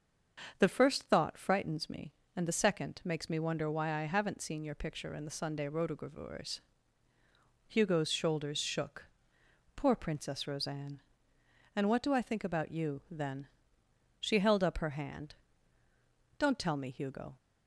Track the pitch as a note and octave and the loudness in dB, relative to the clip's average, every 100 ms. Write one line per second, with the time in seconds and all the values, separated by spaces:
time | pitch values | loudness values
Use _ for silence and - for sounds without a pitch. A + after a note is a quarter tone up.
0 | _ _ _ - - - G3 - C4+ - | _ _ _ -18 -18 4 4 6 4 4
1 | - F#3+ D#3 - - G3 - D3+ - - | 4 4 4 -2 0 2 2 -6 -6 -10
2 | D3 _ _ - E3 - G#3+ F#3+ D3 - | -12 _ _ -2 0 4 2 2 -8 -6
3 | F3+ D#3+ - D#3+ D#3+ D#3+ D#3 D#3 D#3 D3+ | -6 -4 -2 -2 0 0 0 0 0 -2
4 | D#3 G3 G#3 - - D#3 D3+ C#3+ E3 - | 0 0 0 -6 -8 -6 -6 -6 -8 -6
5 | D#3 D3+ D3+ - D#3+ D3+ C#3+ D#3 E3 D3 | -8 -8 -8 -6 -4 -4 -4 -2 -2 -4
6 | C3+ - - D2 - - _ _ _ _ | -8 -10 -10 -10 -8 -10 _ _ _ _
7 | _ _ _ _ _ _ _ A3 G3+ E3+ | _ _ _ _ _ _ _ 2 4 4
8 | D#3 - E3+ D#3 D3 D3+ - - C#3+ - | 2 0 0 0 -2 -2 -2 -4 -4 -10
9 | - _ _ _ _ _ _ - C#4+ A3 | -20 _ _ _ _ _ _ 0 2 2
10 | - D3+ - C3+ - C#3+ C#3+ C#3 C#3+ C#3+ | 0 -4 -4 -6 -6 -4 -6 -6 -8 -10
11 | _ _ _ _ _ _ _ G#3 G3+ A#3+ | _ _ _ _ _ _ _ 0 2 2
12 | C#4+ C4 A3 G#3+ F#3+ E3+ D3+ D#3+ D#3+ C#3 | 4 2 2 -2 0 -2 -2 -2 -2 -2
13 | - D#3 C#3+ C3+ C#3 _ _ _ _ _ | -8 -6 -4 -4 -10 _ _ _ _ _
14 | _ _ - G#3+ G#3 G#3 F3+ - D#3 C#3 | _ _ 2 4 6 6 4 2 -4 -4
15 | C#3 D3 D3 - _ _ _ _ _ _ | -6 -8 -12 -14 _ _ _ _ _ _
16 | _ _ _ _ D4 B3+ F3+ C#3+ C3 B2+ | _ _ _ _ 2 2 0 0 -4 -6
17 | C#3 C3+ - C3+ _ _ | -6 -6 -12 -14 _ _